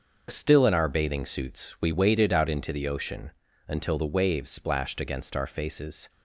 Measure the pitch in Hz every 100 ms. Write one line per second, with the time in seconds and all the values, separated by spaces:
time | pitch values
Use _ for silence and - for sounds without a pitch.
0 | _ _ - - - 147 123 87 78 76
1 | 76 71 69 - 65 - - - 82 78
2 | 101 110 104 87 78 73 - 73 69 71
3 | - 53 53 _ _ _ - 80 - 76
4 | 76 92 95 78 65 - 80 69 65 -
5 | 65 65 - 69 67 - 76 - 78 -
6 | - _